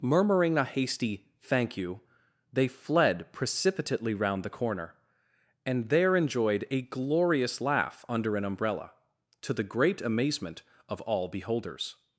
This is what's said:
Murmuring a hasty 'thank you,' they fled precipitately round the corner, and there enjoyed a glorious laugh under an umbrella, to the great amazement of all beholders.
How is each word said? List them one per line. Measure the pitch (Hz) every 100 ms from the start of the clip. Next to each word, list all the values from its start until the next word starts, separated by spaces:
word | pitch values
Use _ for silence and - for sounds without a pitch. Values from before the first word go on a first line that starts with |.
Murmuring | 127 160 208 190 170 156
a |
hasty | 127 135 131 - 117 98 _ _
'thank | - 127 117 -
you,' | 90 98 _ _ _ _ _
they | 123 131
fled | - - 160 139 87 85
precipitately | - 127 - 190 190 - 135 113
round | 101 101 98
the | 101
corner, | - 117 98 82 _ _ _ _ _ _ _
and | - 127 110
there | 151 185
enjoyed | 185 151 123 110 104 107
a | 135
glorious | 127 131 135 160 175 151 123 -
laugh | 131 139 78 - -
under | 117 110 104
an | 101
umbrella, | 95 110 90 - _ _ _ _ _
to | -
the | 117 101
great | 113 156 196
amazement | 120 110 143 147 87 82 _ _ -
of | 101
all | - 104 90
beholders. | 95 98 117 92 65 - - _